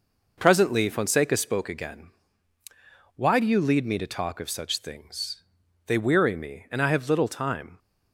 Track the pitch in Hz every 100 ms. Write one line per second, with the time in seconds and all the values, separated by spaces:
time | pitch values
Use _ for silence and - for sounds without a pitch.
0 | _ _ _ _ 170 185 190 113 107 -
1 | 104 143 147 123 - 101 - 82 80 71
2 | 82 _ _ _ _ _ - _ - -
3 | _ - 135 240 220 220 143 143 120 101
4 | 92 - 87 85 85 - 82 - - 73
5 | 73 - - - _ _ _ _ - 117
6 | 110 170 151 85 73 76 - 123 143 151
7 | 127 156 123 - 135 92 71 87 _ _
8 | _